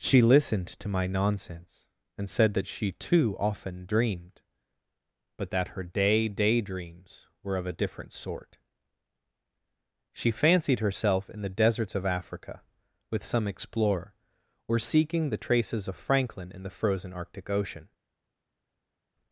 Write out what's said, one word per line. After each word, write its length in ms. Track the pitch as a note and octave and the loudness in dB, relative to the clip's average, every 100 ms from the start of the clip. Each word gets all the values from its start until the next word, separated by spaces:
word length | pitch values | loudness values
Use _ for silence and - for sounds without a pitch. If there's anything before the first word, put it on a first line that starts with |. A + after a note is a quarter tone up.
She 200 | - C3 | 6 6
listened 440 | A#2 C#3 - G2+ F2 - | 8 6 4 -4 -4 -8
to 80 | G2+ | -2
my 180 | F#2+ | 0
nonsense, 800 | F#2 F#2+ G2+ G2+ - E2+ E2+ - _ _ _ - | 0 2 2 0 -6 -14 -16 -20 _ _ _ -8
and 100 | G2+ | -4
said 280 | - A2 | 2 4
that 100 | G2+ | 4
she 260 | F#2+ - G2+ | -4 -4 -4
too 440 | - - E3+ A#2+ F#2+ | -4 2 2 2 0
often 480 | G#2+ G#2 F#2+ F2+ | -2 -2 -8 -10
dreamed, 560 | F#2 G#2+ A#2+ F2+ F2 _ _ _ _ _ _ _ _ _ _ - | -2 0 0 -4 -10 _ _ _ _ _ _ _ _ _ _ -8
but 140 | G2 | -4
that 180 | F#2+ F#2 | -2 -2
her 140 | - | -6
day 440 | F2+ G2+ G2 A2 A2+ | -4 2 4 4 0
day 320 | G2+ G#2 A#2+ | 0 2 2
dreams 680 | G2 F#2 F2 E2+ F2+ - _ _ | 0 -8 -8 -14 -20 -20 _ _
were 120 | G2 | -4
of 120 | F#2+ F2+ | -2 -2
a 100 | F2 | -2
different 340 | G2 - - | -4 -4 -12
sort: 460 | - - E2 - _ _ _ _ _ _ _ _ _ _ _ _ _ _ _ _ | -10 -8 -8 -10 _ _ _ _ _ _ _ _ _ _ _ _ _ _ _ _
she 200 | - A#2+ | -2 -2
fancied 480 | - D#3 F3+ - B2 | 2 4 4 2 0
herself 500 | G#2+ - G#2+ F#2+ - | 0 0 0 0 -2
in 140 | G#2+ | -8
the 100 | G2+ | -6
deserts 400 | F#2+ A2 A#2 G#2+ | 2 2 4 -2
of 140 | G2 F#2+ | -2 -2
Africa, 560 | F2+ - F2 - - _ _ _ _ _ | -2 -4 -12 -12 -16 _ _ _ _ _
with 120 | A2+ | -6
some 240 | - A#2 G#2 | -2 -2 -2
explorer, 680 | - - A2+ G#2+ F#2 E2+ _ _ _ _ _ - | -6 -6 0 0 0 -4 _ _ _ _ _ -2
or 120 | A#2 | -2
seeking 500 | - D#3 D#3 E3 D#3 | 2 2 2 -2 -2
the 80 | A2 | -4
traces 500 | - A#2+ A2 A2+ G2 | 0 0 2 -4 -4
of 80 | |
Franklin 560 | F#2 - C3+ B2+ - F2+ | -10 0 0 0 -6 -12
in 120 | F#2 | -10
the 100 | F#2+ | -12
frozen 400 | - G#2+ F#2+ F#2+ | -2 0 0 -4
Arctic 380 | F2+ F2 - - | -8 -8 -10 -4
Ocean. 360 | G2+ G2+ D#2+ D#2 _ _ _ _ _ _ _ _ _ _ _ _ _ _ | -2 -2 -8 -16 _ _ _ _ _ _ _ _ _ _ _ _ _ _